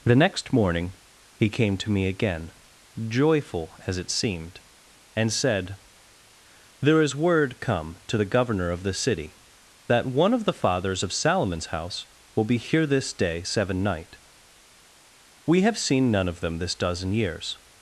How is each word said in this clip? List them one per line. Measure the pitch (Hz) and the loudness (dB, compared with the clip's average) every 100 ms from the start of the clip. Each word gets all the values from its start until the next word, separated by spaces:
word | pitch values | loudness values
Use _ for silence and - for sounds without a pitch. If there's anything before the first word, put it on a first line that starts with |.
The | - | 4
next | 123 185 - - | 6 4 0 0
morning | 123 98 85 87 - - - - | 2 2 2 -4 -10 -20 -20 -20
he | - 110 | 0 0
came | - 107 95 | 2 0 0
to | 107 | 0
me | 101 95 | 0 0
again, | 95 107 82 82 - - - - - 113 | -2 -2 -4 -10 -16 -20 -20 -16 -8 -4
joyful | 120 151 156 - 87 80 - | 2 2 2 0 -8 -8 -8
as | - 90 | -6 -6
it | 85 | -4
seemed, | - 123 87 82 - - - - - - | -2 -2 -4 -10 -16 -20 -20 -20 -20 -8
and | - 113 | -2 0
said; | 110 135 101 92 98 - - - - - - - - - - | 0 0 0 -4 -12 -18 -20 -20 -20 -20 -20 -20 -20 -20 0
"There | 139 156 | 4 6
is | 151 | 4
word | 139 170 165 139 120 | 2 2 2 2 -2
come | - 92 78 85 - | -2 -2 -2 -12 -4
to | |
the | 113 101 | -2 2
Governor | 123 120 101 87 | 0 0 0 -2
of | 87 | -2
the | 95 | -4
city, | 92 - 90 76 - - - - - - | -2 -2 -2 -6 -16 -20 -20 -20 -20 0
that | 120 | 0
one | 127 127 185 | 2 2 2
of | 247 | 2
the | 208 | -2
Fathers | - 101 90 95 95 | 0 0 2 -2 -2
of | 98 | -4
Salomon's | - 151 185 113 82 - | -2 0 0 0 -4 -6
House | 82 85 - - - - | -8 -8 -10 -14 -20 -6
will | - | -2
be | 110 | 0
here | 120 - 160 | 0 0 0
this | 156 139 - | 2 0 -2
day | - 92 85 | -2 -2 -2
seven | 95 - 95 92 | -4 -2 -2 0
night: | 101 82 82 - - - - - - - - - - - - - - | -2 -4 -10 -20 -20 -20 -20 -20 -20 -20 -20 -20 -20 -20 -20 -8 2
we | 180 | 4
have | 202 214 | 4 0
seen | - 131 131 | 0 2 4
none | 101 90 | 2 0
of | 85 | -2
them | 85 82 | -6 -4
this | 87 - | -6 -2
dozen | 90 87 92 | -2 -2 -2
years. | 107 101 78 - - - - | -2 -2 -4 -10 -12 -18 -20